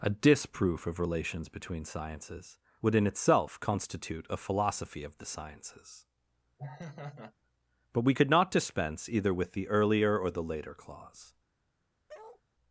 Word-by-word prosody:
A 105 - +2
disproof 105 - +3
of 85 0 -5
relations 85 -1 -3
between 80 -4 -10
sciences 80 0 -11 0.2
would 110 0 +2
in 105 -2 +5
itself 100 - +3
constitute 80 0 -5
a - - -4
philosophy 100 -6 -3
of 75 0 -13
the - - -17
sciences. 75 -1 -12 1.9
But 120 - 0
we 135 - +6
could 135 +2 +4
not 175 +5 +6
dispense 80 - -1
either 105 -4 +1
with 90 0 -3
the 95 -1 -6
earlier 105 0 +4
or 90 -2 -2
the 85 - -4
later 80 -2 -8
clause. - - -19
95 Hz, 130 wpm, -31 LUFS, 80-105 Hz, 1.9 s, we